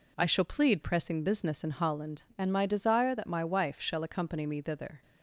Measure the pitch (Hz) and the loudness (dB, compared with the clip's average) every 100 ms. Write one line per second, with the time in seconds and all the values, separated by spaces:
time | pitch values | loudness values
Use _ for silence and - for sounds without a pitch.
0 | _ - 175 - 175 - 294 185 - 170 | _ -2 2 2 2 4 4 4 2 -2
1 | - 160 156 214 165 151 160 139 165 151 | 0 -2 0 0 0 -2 -4 0 0 0
2 | 156 151 - - 190 190 196 202 220 226 | -6 -10 -12 -4 0 2 2 2 4 4
3 | 254 254 - 170 165 190 156 - - 160 | 2 0 -2 -2 0 0 0 -4 -4 -4
4 | 160 - 170 156 151 147 147 156 135 139 | -4 -2 -2 -2 -2 -4 -4 -6 -8 -12
5 | _ _ | _ _